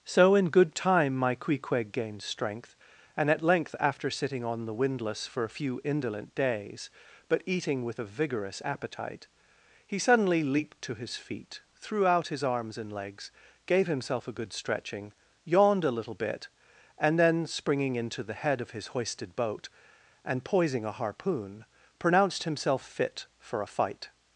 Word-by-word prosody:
So, 185 +1 +8
in 195 -3 +5
good 185 -2 +7
time 175 -8 +4
my 125 -1 +2
Queequeg 125 -7 -1
gained 105 -1 -5
strength; 105 +3 -6 0.4
and 155 -1 +2
at 155 +1 +3
length 170 -1 +3
after 140 -1 +1
sitting 135 -2 -3
on 115 0 -4
the 110 - -6
windlass 115 -3 -2
for - - -3
a 110 - -3
few 130 0 -4
indolent 125 -8 -3
days 120 -8 -2 0.4
(but 160 - +2
eating 170 -8 -1
with 120 0 -6
a 120 - -4
vigorous 105 -4 -4
appetite) - - -7 0.6
he 200 - -4
suddenly 190 -6 +5
leaped 150 +1 -1
to - - -5
his 425 - -7
feet, 420 +1 -11 0.2
threw 205 -3 0
out 175 -2 +4
his 145 -3 -3
arms 120 -3 -2
and 110 -2 -8
legs, 100 0 -9 0.4
gave 185 0 +4
himself 135 -7 -3
a - - -5
good - - -8
stretching, 105 0 -5 0.3
yawned 195 +2 +6
a 135 - +3
little 115 -2 -5
bit, - - -5 0.5
and 155 +2 +3
then 165 -1 +5
springing 140 -5 0
into 115 -1 -4
the - - -8
head - - 0
of - - -9
his - - -9
hoisted - - -5
boat, - - -3 0.6
and 130 -1 -3
poising 160 - +2
a 105 - -4
harpoon, 110 - -5 0.3
pronounced 180 0 +4
himself 145 -4 -1
fit - - -4
for - - -5
a - - -6
fight. - - -3
140 Hz, 170 wpm, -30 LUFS, 115-170 Hz, 0.6 s, So